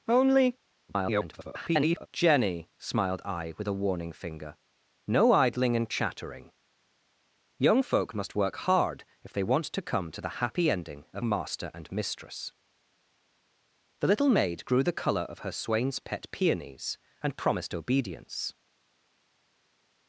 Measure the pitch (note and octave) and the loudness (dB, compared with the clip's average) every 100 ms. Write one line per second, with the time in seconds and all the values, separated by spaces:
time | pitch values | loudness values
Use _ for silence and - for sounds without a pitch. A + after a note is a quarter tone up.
0 | - B3 C4+ C4+ B3+ - _ _ - G2+ | 4 4 6 6 4 2 _ _ -4 -2
1 | F#2+ G2+ E2+ - - - - D#3+ D3+ E3+ | 0 0 -2 -10 -14 -10 0 2 2 0
2 | - - E3 D3 G#2 F2 D#2+ _ - A2+ | -4 2 4 4 2 -2 -8 _ -4 0
3 | F#2+ F#2 G2+ F2 E2 D#2+ G2 G2 G2 F2 | 0 0 -4 -4 -6 -4 -4 0 0 -2
4 | E2 - F2 D#2+ D#2 - _ _ _ _ | -4 -8 -10 -8 -12 -14 _ _ _ _
5 | - A#2+ A#3+ F3+ B2+ A#2+ B2+ A#2 A2+ - | -2 2 4 4 2 2 2 2 0 -2
6 | F#2+ - D#2 C2 B1+ _ _ _ _ _ | -2 -4 -12 -12 -16 _ _ _ _ _
7 | _ _ _ _ _ _ C3+ A#3+ C4 A2 | _ _ _ _ _ _ 4 4 4 0
8 | F2+ G#2+ G2 G#2 G2 - - F#3 F#2+ D2 | 0 -4 -4 0 0 0 0 2 2 -4
9 | - _ - G2+ F#2+ C#3+ D#3+ - - G#2 | -16 _ -8 -4 0 0 0 -8 -2 -2
10 | E2 - E2 - B2 - E3 F#2+ D#2+ D2 | -2 -6 -8 -4 -4 0 0 0 -4 -12
11 | - G2+ A#2 G2+ D2+ - F2 E2+ E2 G2 | -10 -4 0 0 -2 -8 -8 -10 -6 -6
12 | G#2 - - - - _ _ _ _ _ | -4 -8 -12 -12 -14 _ _ _ _ _
13 | _ _ _ _ _ _ _ _ _ _ | _ _ _ _ _ _ _ _ _ _
14 | D3+ G#3 C#4+ F#3 F#2+ F2 - B2+ C#3+ - | 2 4 4 4 2 -2 2 2 2 0
15 | - G2+ F2 - G2 - - A2 C3 - | 0 0 -2 -6 -8 -6 -2 0 0 -4
16 | - G#2 - - F#3 F#2+ C#2 C2 - - | -8 -8 -8 0 0 0 -4 -10 -10 -10
17 | _ _ C#3+ - D#3 G2+ - E2+ D#2+ C3+ | _ _ -6 -2 0 0 -2 -6 0 0
18 | G#2+ C2+ - - - _ _ _ _ _ | 0 -10 -10 -10 -10 _ _ _ _ _
19 | _ _ _ _ _ _ _ _ _ _ | _ _ _ _ _ _ _ _ _ _